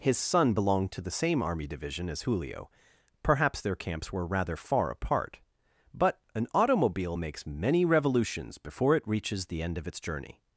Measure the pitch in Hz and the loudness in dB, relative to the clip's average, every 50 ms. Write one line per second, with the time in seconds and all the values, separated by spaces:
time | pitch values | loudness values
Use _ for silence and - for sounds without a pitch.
0 | - 135 123 - - - - 175 160 123 104 107 101 98 98 95 95 92 - - | 2 2 0 2 0 2 4 4 4 6 4 4 4 4 4 4 2 0 -4 -6
1 | 87 92 - - 160 170 170 135 90 82 85 80 76 71 78 71 73 73 67 78 | -6 -6 -4 -2 0 0 0 0 0 0 -2 -2 -4 -6 -6 -8 -8 -8 -6 -4
2 | 90 87 76 76 - - 113 92 78 58 50 50 50 - _ _ _ _ _ _ | -4 -4 -6 -4 -2 -2 -2 -2 -2 -6 -8 -10 -12 -14 _ _ _ _ _ _
3 | _ _ _ _ - - 151 139 156 143 - - - 104 92 - - - 82 80 | _ _ _ _ 2 2 2 4 2 0 0 -2 -2 -2 -2 -2 -4 -6 -6 -6
4 | - - - 95 87 82 95 95 90 78 82 - - - 139 127 90 65 60 _ | -6 -6 -4 -4 -2 -2 0 -2 0 -2 -4 -8 -4 -2 0 0 0 -2 -4 _
5 | - - 143 120 - - - - _ _ _ _ _ _ _ _ _ _ - 127 | -2 -2 0 -2 -2 -6 -12 -20 _ _ _ _ _ _ _ _ _ _ -2 2
6 | 175 185 - _ _ _ _ 110 117 - - 170 226 247 269 202 139 107 87 95 | 2 2 2 _ _ _ _ -4 -4 0 2 2 4 4 4 4 4 2 2 0
7 | 90 87 85 87 85 78 76 - - 78 73 73 87 123 156 175 180 165 165 156 | -2 -2 -2 -2 -4 -4 -6 -8 -10 -8 -6 -2 0 2 4 4 4 4 4 4
8 | 143 143 127 123 110 - - 85 67 55 - - - - - - 123 135 156 156 | 4 4 4 4 2 2 -2 -8 -10 -10 -14 -14 -14 -14 -4 0 2 4 4 2
9 | - 107 107 107 - - 107 98 90 - 87 80 80 87 82 85 76 87 - - | 2 0 -2 -2 -2 -4 -4 -6 -6 -6 -4 -4 -4 -4 -4 -4 -6 -8 -10 -8
10 | - 87 78 71 67 - - _ _ _ _ | -8 -6 -6 -6 -8 -10 -16 _ _ _ _